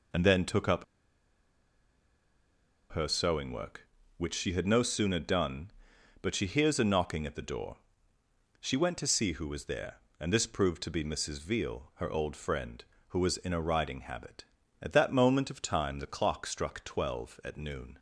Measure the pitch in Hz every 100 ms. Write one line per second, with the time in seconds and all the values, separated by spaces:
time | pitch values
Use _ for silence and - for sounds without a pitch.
0 | _ 85 92 92 87 104 - 90 - _
1 | _ _ _ _ _ _ _ _ _ _
2 | _ _ _ _ _ _ _ _ _ -
3 | 76 - 87 78 67 60 - - _ _
4 | _ - 82 - 101 90 90 117 120 -
5 | 104 87 71 92 73 67 95 - - -
6 | - - 92 - 95 147 151 135 107 95
7 | 87 80 76 - 69 64 50 - _ _
8 | _ _ _ _ _ _ - 131 175 175
9 | 143 - 101 78 78 73 - 62 50 -
10 | _ _ 82 113 - - 95 80 - 80
11 | 76 76 - 71 78 117 71 58 - -
12 | 87 78 76 - - 76 60 58 - _
13 | _ 92 90 - 92 85 80 80 73 67
14 | 65 64 - - - _ _ _ - 147
15 | - 135 127 135 135 139 - 85 71 69
16 | 73 - 101 - - - 76 - - -
17 | 73 60 60 - 67 - 76 69 64 65